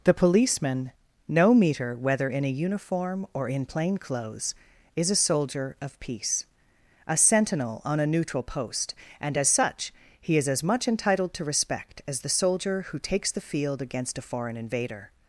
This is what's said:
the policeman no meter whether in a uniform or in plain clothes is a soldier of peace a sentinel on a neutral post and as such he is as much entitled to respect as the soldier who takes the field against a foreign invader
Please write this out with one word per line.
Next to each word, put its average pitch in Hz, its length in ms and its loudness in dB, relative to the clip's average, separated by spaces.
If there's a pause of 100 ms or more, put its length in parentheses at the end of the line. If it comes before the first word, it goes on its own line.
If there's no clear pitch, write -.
the 180 120 8
policeman 165 760 2 (360)
no 170 260 6
meter 143 420 4
whether 135 320 0
in 139 160 -2
a 139 60 0
uniform 185 840 -4
or 135 140 -2
in 131 200 -2
plain 175 300 -2
clothes 117 580 -6 (400)
is 170 160 0
a 202 40 0
soldier 143 640 0
of 139 180 -12
peace - 460 -6 (640)
a 160 100 0
sentinel 156 680 2
on 151 160 0
a 151 80 2
neutral 156 360 0
post - 500 -6 (260)
and 147 180 -2
as 139 120 4
such - 440 0 (300)
he 160 160 2
is 139 100 2
as 135 140 0
much 214 260 0
entitled 190 460 0
to 170 100 -8
respect - 600 -4
as 135 140 -6
the 139 100 -8
soldier 190 600 0
who 147 100 -6
takes - 320 -2
the 196 100 -6
field 143 400 -4
against 127 360 -6
a 127 40 -8
foreign 117 360 -6
invader 113 540 -6 (160)